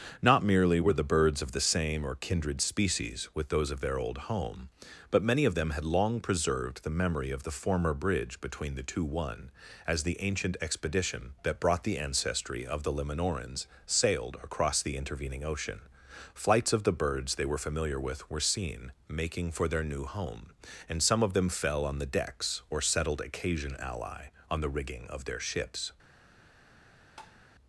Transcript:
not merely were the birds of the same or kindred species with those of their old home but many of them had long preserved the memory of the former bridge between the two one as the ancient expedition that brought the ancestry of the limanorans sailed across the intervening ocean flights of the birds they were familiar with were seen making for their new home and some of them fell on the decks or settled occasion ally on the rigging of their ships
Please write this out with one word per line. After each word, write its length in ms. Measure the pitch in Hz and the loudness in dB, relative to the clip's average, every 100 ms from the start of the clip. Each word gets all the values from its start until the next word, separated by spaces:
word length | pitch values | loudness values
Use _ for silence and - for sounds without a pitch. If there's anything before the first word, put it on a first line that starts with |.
| - - | -14 2
not 220 | 120 131 | 6 6
merely 360 | 101 95 90 85 | 6 6 8 6
were 160 | 80 | 6
the 100 | 73 | 4
birds 380 | 73 80 78 73 | 4 6 6 4
of 120 | 67 | -4
the 80 | 69 | 0
same 440 | - 87 80 78 | 2 2 0 0
or 100 | 71 | -4
kindred 460 | 64 - 87 76 69 | -6 -2 0 0 -2
species 680 | - - 98 - 57 55 - | -2 2 2 2 -4 -8 -8
with 140 | 78 76 | -6 0
those 220 | 78 71 | 0 0
of 100 | 71 | -2
their 180 | 69 67 | -2 -2
old 180 | 60 64 | -4 -6
home 540 | - 113 60 52 64 _ - - - | -4 -4 -4 -8 -14 _ -20 -20 2
but 120 | 98 | 4
many 220 | 110 131 | 4 4
of 100 | 135 | 4
them 160 | 82 78 | 4 0
had 140 | 73 | 0
long 360 | 80 87 107 117 | 2 2 2 0
preserved 640 | - 90 80 65 64 64 | 0 0 2 0 -4 -6
the 80 | 76 | -4
memory 400 | 80 90 76 65 | 0 2 0 -2
of 120 | 67 | -4
the 80 | 78 | -6
former 440 | - - 92 82 | -4 0 2 2
bridge 460 | 71 92 80 - - | 2 2 0 -2 -8
between 340 | 67 - 73 | -10 -6 -6
the 80 | 65 | -6
two 220 | 64 - | -4 -2
one 460 | 76 80 73 55 65 - - - - | 0 0 -4 -6 -14 -18 -20 -10 -2
as 160 | 82 | 0
the 180 | 82 - | 0 -2
ancient 360 | 98 95 95 90 | -2 0 -2 -2
expedition 760 | 80 - - 92 90 - 60 - | -4 -4 0 0 -2 -6 -12 -4
that 180 | 82 80 | -4 0
brought 220 | 87 87 | 2 2
the 160 | 107 80 | 0 -2
ancestry 680 | 71 65 - 57 - 60 62 | -2 -2 -2 -4 -4 -8 -4
of 160 | 73 | -4
the 100 | 73 | -2
limanorans 760 | 71 71 76 90 71 60 67 - - - | -2 -2 0 0 -2 -6 -10 -10 -16 -2
sailed 500 | - 113 76 60 - | 4 4 2 -2 -10
across 400 | - - 76 - | -10 2 2 2
the 140 | 78 69 | -2 -4
intervening 460 | 69 71 67 65 | -4 -4 -6 -4
ocean 380 | 76 78 - 53 - - - - - | -4 -4 -6 -8 -14 -20 -20 -18 -18
flights 380 | - - 113 - | -2 4 4 6
of 100 | 113 | 4
the 100 | 107 | 4
birds 420 | 80 76 67 65 | 4 0 0 -4
they 100 | - | -2
were 140 | 69 73 | 0 0
familiar 400 | - 76 80 67 | -2 -2 -2 -2
with 300 | 67 67 - | -4 -6 -6
were 120 | 76 | -2
seen 520 | - - 85 55 64 - - | 0 0 -4 -6 -12 -16 -8
making 440 | 78 82 - 85 | -4 -4 -2 -4
for 180 | - 85 | 0 0
their 140 | 82 | 0
new 220 | 78 69 | -2 -4
home 480 | 69 101 80 57 69 - - - - | -6 -6 -6 -8 -16 -20 -20 -18 -6
and 140 | 82 | 0
some 200 | - 110 | 4 6
of 100 | 107 | 6
them 160 | 92 90 | 4 2
fell 360 | - 76 73 | 2 0 0
on 140 | 71 71 | 0 -2
the 80 | 69 | 0
decks 560 | 78 - - - - - | 0 -2 -4 -6 -6 -4
or 120 | 78 | -2
settled 400 | - - 80 76 | 0 2 2 -2
occasion 540 | - - 92 80 71 65 | -4 -4 0 0 -2 -6
ally 500 | 64 60 50 - - - - | -6 -6 -8 -10 -16 -20 -4
on 100 | 80 | -2
the 80 | 76 | 0
rigging 380 | 71 65 62 60 | -2 -4 -8 -10
of 180 | 69 | -8
their 140 | 69 60 | -6 -6
ships 540 | - - - - - - - - - - - - - - - - - - - - - - | -4 -4 -4 -6 -10 -10 -20 -20 -20 -20 -20 -20 -20 -20 -20 -20 -20 -20 -20 -20 -20 -20